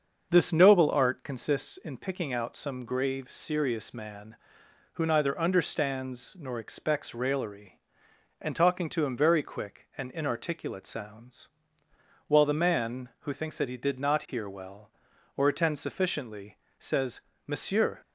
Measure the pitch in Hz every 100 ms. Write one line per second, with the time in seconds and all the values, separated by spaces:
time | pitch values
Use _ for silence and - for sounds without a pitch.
0 | _ _ _ 175 - 160 190 185 151 143
1 | 127 131 - 131 - 139 - - 160 131
2 | - 180 151 123 120 - 143 127 120 127
3 | 135 135 127 - - 151 139 113 - 120
4 | 107 104 107 - _ - - _ _ -
5 | 160 156 139 139 170 185 - - 139 135
6 | 131 123 - 180 135 120 110 - - 151
7 | - 120 127 139 110 101 104 _ _ _
8 | _ _ _ _ 160 147 175 180 165 -
9 | 143 123 151 165 - - 101 - _ -
10 | 127 165 151 117 - 165 143 98 - 113
11 | 104 110 123 - - _ _ _ _ _
12 | _ _ _ 151 143 151 175 156 117 127
13 | 127 _ - 135 156 - 127 127 139 127
14 | 143 147 - 120 101 98 92 98 110 _
15 | _ _ _ - 139 143 165 147 131 -
16 | 185 - 123 104 101 _ _ _ - 147
17 | 131 - _ _ - 143 - 202 165 95
18 | _